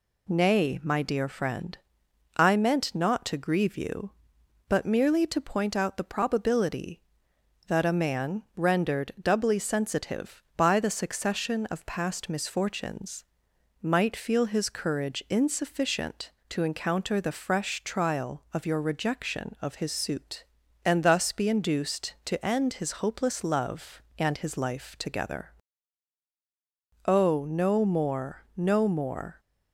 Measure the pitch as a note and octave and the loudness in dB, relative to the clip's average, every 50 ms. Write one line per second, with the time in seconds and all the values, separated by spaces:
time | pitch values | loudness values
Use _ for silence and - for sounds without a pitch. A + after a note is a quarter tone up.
0 | _ _ _ _ _ - F3 E3+ F3 F#3 A3 G#3+ E3 C#3 C3 C3 C#3+ D#3 D3 D3+ | _ _ _ _ _ -2 2 4 4 4 6 4 4 2 0 -4 -2 0 0 0
1 | D3 - C#3+ C#3 C3+ C#3 - - C#3+ C3 A#2+ - - F3 - - _ _ _ _ | 0 0 -2 -2 -2 -4 -4 -4 -4 -4 -2 -4 -8 -10 -12 -16 _ _ _ _
2 | _ _ _ _ _ _ _ - D#3+ F#3 G3+ G#3 G#3+ A#3 C#4+ C#4+ - - - E3 | _ _ _ _ _ _ _ 4 6 6 6 4 4 4 2 2 0 -2 -2 0
3 | E3+ G3 B3 - - - - C#3+ C#3 - D#3+ F#3 G#3 F#3 - - - - - - | 0 2 0 0 -2 -6 -6 -6 -2 0 2 2 2 0 -2 -4 -6 -6 -6 -6
4 | - G3 _ _ _ _ _ _ _ _ _ _ _ _ F#3+ G3 - G3 A3 A3+ | -8 -12 _ _ _ _ _ _ _ _ _ _ _ _ 0 0 2 2 2 4
5 | C4 D4 D#4 E4 E4 D#4+ - D4 - - - G3+ G3+ G#3 - G3+ F#3+ F#3+ - - | 4 4 4 2 2 0 -2 -6 -6 -2 -4 -2 -2 0 0 -2 -2 -2 -2 -6
6 | F3+ _ - - G#3+ B3 A#3+ A3 - A3+ A#3+ A#3+ G3+ D3+ - C3 - - E3 _ | -8 _ -2 -2 0 2 0 2 2 2 2 2 0 0 -2 -6 -8 -10 -14 _
7 | _ _ _ _ _ _ _ _ _ _ _ _ _ - E3 E3 E3 E3+ E3+ F3 | _ _ _ _ _ _ _ _ _ _ _ _ _ 0 0 2 2 2 2 2
8 | E3 D3 C3+ B2+ C3 D3 F#3 A3 - _ _ - E3 F3+ F#3 F3+ E3+ D3+ C#3+ C#3 | 2 2 0 -2 -2 -2 -4 -6 -8 _ _ 0 2 4 4 4 2 2 0 -2
9 | C#3 - - - - F3 G3 A3 A3+ A3+ G#3+ G3+ - - - G#3+ G#3+ - - D3+ | -2 -6 -10 -4 2 2 2 4 4 0 0 0 0 -2 -2 -2 -2 0 -2 -4
10 | - - - - - - - - _ _ _ - E3 E3+ F#3+ A3 G#3+ G#3+ - - | -4 -4 -8 -8 -8 -12 -14 -20 _ _ _ 2 4 4 4 4 2 0 -2 -2
11 | G3+ - - - - G3+ G3+ - - - A#3 A3 A3 - E3+ D#3 _ - - F3+ | -6 -6 -6 -4 -4 -2 -2 -2 -4 -4 -4 -4 -4 -4 -6 -10 _ -10 -6 -4
12 | E3+ F#3 F3+ - - - D#3+ D3 - - - F3+ F#3+ G3+ - - - - - - | -4 -4 -4 -6 -8 -6 -6 -6 -6 -4 -2 -2 -2 -2 -2 -6 -8 -8 -8 -10
13 | - - - - - _ _ _ _ _ _ _ _ _ _ _ - D#3+ E3 F3 | -12 -12 -14 -14 -16 _ _ _ _ _ _ _ _ _ _ _ -2 2 2 4
14 | G3+ A3+ - - - - A3+ A#3 A#3+ G#3+ G#3 G#3+ G3+ - - - - E3+ D3+ C#3+ | 2 2 -2 -6 -4 0 2 2 2 2 0 -2 -2 -2 -8 -4 -2 -2 0 0
15 | C#3 C3+ C3+ - - _ F#3 A3 C#4 D4 - - D4 - - - C#4 - - - | -2 -4 -6 -8 -6 _ 2 2 2 2 0 -4 -6 -6 -2 -4 -2 -2 -2 -4
16 | D#2 D#2+ - _ - - _ _ _ _ - - E3 D#3+ D#3 - - E3 E3+ F#3+ | -4 -6 -8 _ -16 -18 _ _ _ _ -2 -2 0 0 -2 -2 -2 0 0 0
17 | F#3+ - G#3+ G3+ F#3 D#3+ D3+ - - - F#3 G3 G3 - - - _ - - G3 | 0 -2 -2 -2 -2 -2 -6 -6 -2 0 0 0 0 -4 -8 -6 _ -6 -2 0
18 | F3 E3 D#3 C#3 B2+ B2 D3 D3 _ _ - E3 - D#3+ D#3 D#3 D3+ D#3 D3+ - | 0 0 0 0 -2 -4 -8 -12 _ _ -8 -4 -2 0 -2 0 0 -2 -2 0
19 | - A3+ B3+ - - - - - - - - _ - D3 - - E3 D3+ - - | -2 -2 -2 -2 -6 -8 -6 -6 -8 -10 -10 _ -8 -8 -4 -4 -6 -4 -4 -4
20 | - - D3 - _ _ - - - _ _ _ _ _ _ _ _ F3 F3 F3 | -4 -4 -4 -6 _ _ -16 -16 -16 _ _ _ _ _ _ _ _ 4 4 6
21 | D#3 E3+ E3 F3+ - - - - G3+ G#3 A3 A3 F3 E3+ D3+ C#3+ C#3+ - - - | 6 6 6 6 4 -2 0 0 0 2 2 2 2 2 2 2 0 -2 -6 -6
22 | - - - _ _ - - - - F#3+ A3+ C4 C4+ B3+ - - E3+ - - - | -8 -10 -12 _ _ -4 -4 -2 0 0 0 2 2 0 0 -2 -6 -6 -4 -2
23 | - G#3+ A3+ - C4 B3+ - - - E3 D#3 C#3 B2 - - D#3+ - - - - | -2 -2 0 0 -2 -2 -2 -2 -2 0 2 0 0 -2 -6 -10 -12 -18 -20 -20
24 | _ _ _ - D#3+ D3+ D3 - - D#3 - C#3+ C3 B2+ B2 C3+ - - - _ | _ _ _ 0 0 0 0 0 -4 -6 -2 -2 -2 -2 -4 -6 -10 -16 -14 _
25 | - C#3+ C3+ G2+ - - - - - - - _ _ _ _ _ _ _ _ _ | -10 -6 -4 -4 -4 -4 -6 -8 -8 -14 -20 _ _ _ _ _ _ _ _ _
26 | _ _ _ _ _ _ _ _ _ _ _ _ _ _ _ _ _ _ _ _ | _ _ _ _ _ _ _ _ _ _ _ _ _ _ _ _ _ _ _ _
27 | _ - F#3+ G3 F#3+ F3 D#3 D3 C#3+ D3+ D#3 E3 F3+ F#3+ G3+ G#3+ G#3+ G3 F3 E3 | _ 4 4 6 6 6 4 2 0 -2 0 2 2 4 4 4 4 4 4 2
28 | D3+ C#3+ C3+ C3+ C3 C3+ - - - _ _ - F3 F#3 G3+ G#3+ A3 G#3 F3 D3+ | 2 2 0 -2 -4 -6 -10 -14 -20 _ _ -2 2 2 4 4 4 2 2 0
29 | C#3 C3 - - - E3+ - _ _ _ _ _ _ _ | -2 -4 -4 -6 -8 -10 -12 _ _ _ _ _ _ _